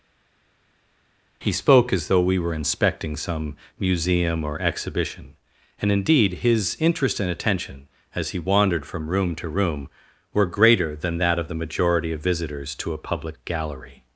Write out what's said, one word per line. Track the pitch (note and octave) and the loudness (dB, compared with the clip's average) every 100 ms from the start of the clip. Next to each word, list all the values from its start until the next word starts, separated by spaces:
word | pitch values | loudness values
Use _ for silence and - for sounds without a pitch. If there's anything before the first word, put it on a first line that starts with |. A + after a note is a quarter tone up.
| _ _ _ _ _ _ _ _ _ _ _ _ _ _ | _ _ _ _ _ _ _ _ _ _ _ _ _ _
He | A2 | -2
spoke | F2+ - C3 A#2+ | 0 6 6 6
as | F#2 - | -2 2
though | F#2+ | 2
we | F2+ F#2 | 4 0
were | E2+ | 0
inspecting | D#2+ D2 - G2 - D#2 D2+ | -2 -4 0 0 0 -6 -6
some | - D#2+ D#2 - - _ | -4 -4 -4 -8 -20 _
museum | F#2 F2 E2+ F2+ E2+ E2 | -2 0 2 2 2 -2
or | D2+ D2+ | -4 0
exhibition, | F2 - - D#2+ F2+ - C#2+ - _ _ _ _ | -2 -2 -4 -4 -4 -6 -18 -20 _ _ _ _
and, | G#2 | 0
indeed, | G2+ G2 D#3 G2+ E2+ A#2+ | 2 4 4 4 2 0
his | A2+ F#2 - | 2 0 0
interest | D#3+ E3 C3 - | 0 0 -2 -2
and | - | -4
attention, | E2+ A2+ F#2+ - C2+ C#2 _ _ | -2 -2 -2 -4 -12 -18 _ _
as | F2+ E2+ | -6 -4
he | F#2 | -4
wandered | E2 G2 G2+ E2+ C#2+ | 0 2 4 0 -4
from | E2+ D#2 | -8 -2
room | F#2+ F#2 D#2+ | 0 0 -4
to | E2 | -4
room, | E2+ F#2 D2+ C#2 _ _ _ _ | 0 0 -2 -8 _ _ _ _
were | G#2 F#2 | 0 0
greater | G2 A2+ A2 D#2+ | 4 6 6 2
than | D#2 F2 E2+ | -2 -4 0
that | F2 E2+ | 0 0
of | D#2+ | -2
the | E2 | -4
majority | D#2 - F2 E2+ E2 | -4 0 2 2 0
of | D#2+ | -2
visitors | E2+ E2+ D#2+ D2 C#2 - | 0 0 -4 -6 -10 -8
to | E2+ | -6
a | D#2 | -6
public | - E2 D#2+ - | -4 -6 -6 -10
gallery. | - E2 D#2 C#2+ - - _ | -6 -4 -4 -8 -14 -20 _